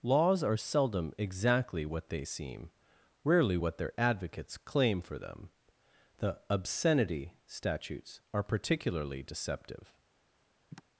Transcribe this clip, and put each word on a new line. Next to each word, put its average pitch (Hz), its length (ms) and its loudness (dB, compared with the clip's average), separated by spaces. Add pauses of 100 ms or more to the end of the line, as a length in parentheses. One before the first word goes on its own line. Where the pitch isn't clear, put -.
Laws 160 400 4
are 110 140 4
seldom 104 600 0
exactly 101 680 2
what 80 240 -4
they 76 160 -4
seem, 64 480 -10 (500)
rarely 143 360 4
what 85 220 0
their - 200 -2
advocates 95 580 -2
claim 113 460 2
for 73 160 -8
them. 50 320 -12 (680)
The 101 220 -2 (120)
"obscenity" 92 840 0 (120)
statutes - 760 -6 (100)
are 104 120 0
particularly 78 800 -2
deceptive. - 760 -8 (1040)